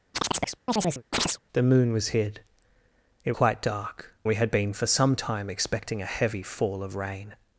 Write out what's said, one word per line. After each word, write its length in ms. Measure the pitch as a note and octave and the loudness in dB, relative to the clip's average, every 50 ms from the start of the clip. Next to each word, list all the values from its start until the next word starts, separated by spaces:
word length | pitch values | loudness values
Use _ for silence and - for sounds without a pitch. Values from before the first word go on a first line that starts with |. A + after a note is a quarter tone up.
| _ _ _ - - - - - - - - _ _ - A3 G#3+ F3 E3+ C#3+ B2+ - _ - - - - - - _ _ | _ _ _ -6 -4 -4 -2 -2 -4 -4 -6 _ _ 0 0 2 2 0 -2 -2 -8 _ -2 -2 -2 -2 -4 -6 _ _
The 120 | - B2+ B2 | 0 4 6
moon 280 | B2+ C3 C3 B2 A#2+ | 8 8 8 6 6
was 220 | A2+ A2 G#2 - | 2 0 0 2
hid. 300 | - A2+ G#2 G#2 G2+ - - _ _ _ _ _ _ _ _ _ _ _ _ _ _ _ _ | 2 2 0 0 -4 -10 -20 _ _ _ _ _ _ _ _ _ _ _ _ _ _ _ _
It 80 | A#2+ | -4
quite 320 | A#2+ - C3 A2+ A2+ - | 2 2 2 2 2 0
dark, 500 | - A#2 G#2 G2+ G2 - - - - - _ _ _ | -4 -4 -4 -4 -6 -8 -12 -14 -20 -20 _ _ _
we 80 | A2 A2 | -2 2
had 160 | G#2 A#2 A2 | 2 2 2
been 220 | - G#2 G2+ G2+ G2+ | 2 0 0 0 -2
for 140 | - A#2 | -2 -2
some 280 | - - - C3+ C3+ C3 | 0 2 4 4 4 4
time 340 | - - - A2+ G#2 G2+ G2 | 2 0 -4 -4 -4 -6 -8
expecting 520 | F#2 - - - - G#2 - - A#2 G#2 | -6 -6 -4 -4 -4 -6 -4 -6 -8 -6
a 120 | F#2 - - | -6 -8 -2
heavy 300 | - B2+ A2 A2+ G2 F#2+ | 0 0 0 0 -4 -8
fall 400 | - - - B2 G2+ G2 F#2+ G2 | -10 -4 -2 -2 -2 -2 -4 -6
of 140 | F#2+ G2 | -6 -6
rain. 380 | G2 G2 G2 G2 G2 G2+ G#2 - _ _ _ _ | -6 -6 -6 -8 -10 -12 -16 -18 _ _ _ _